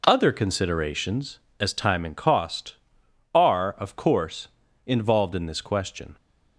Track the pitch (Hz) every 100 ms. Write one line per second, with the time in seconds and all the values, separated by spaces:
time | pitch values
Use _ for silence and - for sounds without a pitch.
0 | - 254 175 - 98 - 90 82 76 71
1 | - 120 143 - _ _ 101 - 107 90
2 | 82 78 160 127 82 - - - _ _
3 | _ _ _ 165 170 92 95 - 101 -
4 | 165 113 80 - - _ _ _ - 123
5 | 107 110 95 90 82 78 - 101 92 -
6 | - - _ _ _